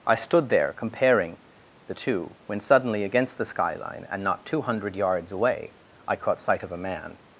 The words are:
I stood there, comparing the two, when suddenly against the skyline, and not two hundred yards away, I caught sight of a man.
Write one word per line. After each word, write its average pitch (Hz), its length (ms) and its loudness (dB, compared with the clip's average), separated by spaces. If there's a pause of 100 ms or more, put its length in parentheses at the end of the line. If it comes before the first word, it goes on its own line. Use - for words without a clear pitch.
I 117 80 6
stood 151 340 2
there, 78 280 4
comparing 110 600 2 (500)
the 95 80 -6
two, 90 420 -4 (100)
when 104 140 -6
suddenly 120 440 4
against 123 340 0
the 113 80 -2
skyline, - 680 -6
and 98 120 -6
not 95 220 -2
two 156 160 -2
hundred 104 340 -4
yards 92 360 0
away, 104 420 -2 (340)
I 101 80 0
caught 92 240 -2
sight - 260 0
of 87 100 -10
a 87 40 -8
man. 87 400 -8 (220)